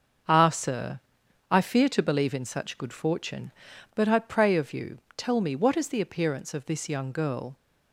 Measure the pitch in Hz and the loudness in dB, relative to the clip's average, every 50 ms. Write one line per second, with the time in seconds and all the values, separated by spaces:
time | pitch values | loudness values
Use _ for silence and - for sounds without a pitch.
0 | _ _ _ _ _ - 160 160 165 165 156 - - - 127 120 - - - 127 | _ _ _ _ _ 4 6 8 8 6 4 0 -4 -4 -4 -4 -6 -8 -8 -12
1 | _ _ _ _ _ _ _ _ _ _ 185 190 180 - - - 262 - - - | _ _ _ _ _ _ _ _ _ _ 2 2 2 4 2 4 4 4 2 0
2 | 156 165 147 143 143 135 139 131 127 - - 143 - - - _ 139 117 - - | 0 0 0 0 0 0 -2 -4 -8 -6 -8 -8 -8 -8 -8 _ -10 -10 -10 -4
3 | - 160 170 - - - 143 135 - - _ - - - - - - _ _ - | -2 -2 -2 -2 -6 -10 -10 -10 -10 -12 _ -20 -20 -20 -20 -20 -20 _ _ 0
4 | 214 214 220 226 226 - - 226 214 208 190 165 139 - - 131 123 - - - | 2 2 2 2 0 0 2 4 4 4 4 2 0 -2 -6 -8 -8 -8 -12 -16
5 | _ _ - - - - 247 233 196 151 135 135 190 262 285 339 285 - - 233 | _ _ -14 -8 -4 -2 0 0 0 0 0 2 2 2 2 2 -4 -2 -4 -4
6 | 175 - - - 165 156 139 131 - - - 147 - - 160 151 - - 147 135 | -4 -4 -2 -2 -2 -2 -2 -4 -8 -8 -10 -8 -6 -6 -6 -6 -4 -6 -6 -6
7 | 135 135 123 160 156 147 127 123 - 127 135 _ _ _ _ _ _ _ | -6 -6 -4 -4 -4 -2 -4 -6 -8 -12 -14 _ _ _ _ _ _ _